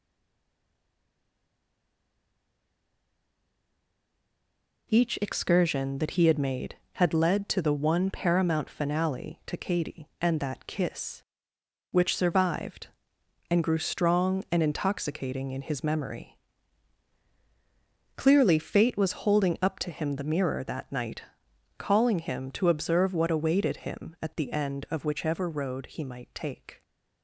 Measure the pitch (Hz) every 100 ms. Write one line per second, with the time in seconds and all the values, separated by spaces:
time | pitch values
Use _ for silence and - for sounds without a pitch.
0 | _ _ _ _ _ _ _ _ _ _
1 | _ _ _ _ _ _ _ _ _ _
2 | _ _ _ _ _ _ _ _ _ _
3 | _ _ _ _ _ _ _ _ _ _
4 | _ _ _ _ _ _ _ _ _ 220
5 | 247 - 202 - - 175 170 139 135 135
6 | 151 - 165 160 139 127 131 - _ -
7 | 180 160 165 196 202 - 151 147 151 170
8 | 185 - 175 180 180 156 - - 143 151
9 | 165 131 - - - - - 175 160 -
10 | 156 _ 175 160 139 135 - - 180 -
11 | - - _ _ _ _ _ _ _ 175
12 | 175 - 180 185 185 156 - - - _
13 | _ _ _ _ _ 175 156 160 - -
14 | 170 175 185 190 - 170 156 151 190 202
15 | - - 131 127 135 131 - 147 151 156
16 | 113 - - _ _ _ _ _ _ _
17 | _ _ _ _ _ _ _ _ _ _
18 | _ - 269 285 226 156 - 202 240 -
19 | 190 - - 208 190 - 190 - - -
20 | 147 143 147 165 180 131 127 127 - 135
21 | 117 - - _ _ _ _ _ - 208
22 | 247 185 160 131 131 - 175 151 - 170
23 | 190 175 165 160 156 180 175 - - -
24 | 165 - 156 - 151 151 143 139 - 160
25 | 151 151 160 165 175 151 139 127 131 -
26 | 135 123 123 - 151 127 - - _ _
27 | _ _